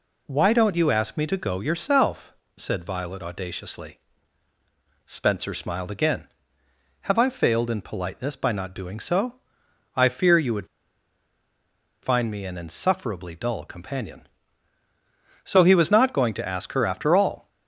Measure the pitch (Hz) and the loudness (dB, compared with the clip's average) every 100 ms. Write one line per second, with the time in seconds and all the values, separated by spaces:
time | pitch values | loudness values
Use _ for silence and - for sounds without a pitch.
0 | _ _ - 135 190 233 220 170 165 107 | _ _ -6 2 4 4 2 2 2 2
1 | 110 - 151 190 104 92 120 165 - 285 | 0 -2 -2 -2 -2 -2 -4 -4 2 2
2 | 143 82 - _ _ - - 101 87 92 | 2 -2 -16 _ _ -10 -4 -4 -4 -6
3 | 90 92 87 87 90 87 - - 78 - | -6 -8 -8 -6 -8 -6 -8 -8 -10 -16
4 | _ _ _ _ _ _ _ _ _ _ | _ _ _ _ _ _ _ _ _ _
5 | - - 107 95 - 87 92 87 90 101 | -10 0 0 0 -6 -6 -6 -6 -6 -2
6 | 156 95 - _ _ _ _ _ _ _ | -2 -2 -8 _ _ _ _ _ _ _
7 | - 196 254 - 131 113 120 110 - 101 | -2 2 2 2 2 2 0 -4 -4 -4
8 | 90 - 135 - 127 101 92 90 120 107 | -4 -4 -6 -2 -2 -2 -4 -8 -8 -6
9 | - 180 240 _ _ _ _ _ _ - | -2 0 -2 _ _ _ _ _ _ 0
10 | 127 - 180 170 135 107 92 _ _ _ | 2 2 4 4 2 -4 -6 _ _ _
11 | _ _ _ _ _ _ _ _ _ _ | _ _ _ _ _ _ _ _ _ _
12 | - 123 113 104 95 87 85 - 185 185 | 0 0 0 -4 -6 -6 -6 -2 0 0
13 | - 90 87 82 120 98 82 87 - 135 | -4 -6 -8 -6 -4 -4 -8 -14 -8 -8
14 | 95 65 _ _ _ _ _ _ _ _ | -8 -12 _ _ _ _ _ _ _ _
15 | _ _ _ _ - 190 175 185 156 208 | _ _ _ _ 2 6 8 6 6 4
16 | 254 - 120 107 92 92 - 135 104 92 | 4 2 0 0 -4 -6 -4 -2 -2 0
17 | 151 180 196 - _ _ | 2 2 2 -4 _ _